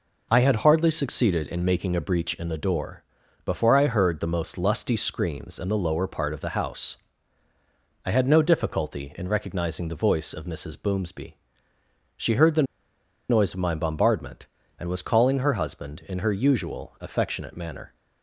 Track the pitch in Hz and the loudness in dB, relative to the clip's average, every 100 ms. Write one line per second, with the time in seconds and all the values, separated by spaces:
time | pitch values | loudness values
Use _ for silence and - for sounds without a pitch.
0 | _ _ _ 123 131 120 156 160 160 - | _ _ _ 4 4 4 4 4 2 0
1 | 127 - 113 85 76 87 90 90 92 87 | -2 2 2 2 -2 -2 0 0 0 -2
2 | 78 90 82 - 85 78 98 85 - - | 0 0 0 -6 -4 -2 0 0 -2 -10
3 | _ _ _ _ - 90 113 135 143 110 | _ _ _ _ -4 2 4 6 4 4
4 | 92 80 85 82 80 - 92 107 - 113 | 2 2 0 0 -2 0 0 0 0 -2
5 | - - 95 71 - - 92 107 85 80 | -2 -2 -2 -2 -10 -6 -2 0 0 0
6 | 92 - 76 76 82 107 73 - - - | -2 -2 -4 -4 -4 -4 -4 -6 -8 -8
7 | _ _ _ _ _ _ _ _ _ _ | _ _ _ _ _ _ _ _ _ _
8 | - 113 127 156 151 170 - 98 76 73 | -2 0 4 4 4 2 0 -2 -4 -6
9 | 69 - 92 104 95 90 85 82 82 82 | -8 -8 -2 -2 -2 -4 -4 -4 -6 0
10 | 107 85 - 87 80 80 87 78 104 98 | 0 0 -2 -8 -8 -8 -8 -4 -2 -2
11 | 90 - 78 _ _ _ _ _ _ _ | -4 -8 -14 _ _ _ _ _ _ _
12 | _ _ - 113 160 156 139 _ _ _ | _ _ -2 4 4 4 -2 _ _ _
13 | _ _ - 117 101 95 90 78 82 78 | _ _ 0 2 2 0 -2 0 -2 2
14 | 110 98 67 - - _ _ _ 87 90 | 2 2 -6 -14 -20 _ _ _ -4 -4
15 | - 113 127 135 135 110 76 - 71 76 | 2 4 4 2 0 -2 -4 -6 -10 -10
16 | - 92 107 101 135 123 85 65 67 _ | -6 -2 -2 2 2 2 0 -6 -10 _
17 | 87 - 104 - 73 87 82 71 - _ | -6 -4 -2 -4 -8 -8 -8 -8 -14 _
18 | _ _ | _ _